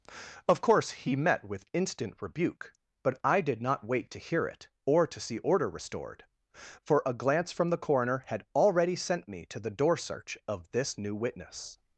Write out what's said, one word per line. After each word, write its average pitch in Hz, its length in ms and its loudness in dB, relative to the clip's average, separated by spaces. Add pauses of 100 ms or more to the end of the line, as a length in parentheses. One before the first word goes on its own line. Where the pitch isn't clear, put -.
(460)
Of 180 140 6
course 196 280 6
he - 260 -2
met 147 280 2
with 101 300 -8
instant 165 500 -2
rebuke, - 500 -4 (300)
but 127 220 0
I 165 160 4
did 131 200 -2
not 127 240 0
wait 120 260 -2
to - 100 -14
hear 160 260 -2
it, - 220 -12 (160)
or 156 240 4
to - 100 -12
see 110 200 -8
order 151 300 2
restored, 78 560 -10 (280)
for - 520 0
a 131 80 0
glance 135 380 0
from 170 200 0
the 170 60 2
coroner 127 500 0
had 107 180 -4 (100)
already 175 400 4
sent 175 320 -4
me 90 200 -10
to - 120 -12
the 107 120 -4
door 147 260 2
search - 500 -10
of 92 240 -6
this 131 260 -2
new 104 180 -4
witness. - 640 -8 (180)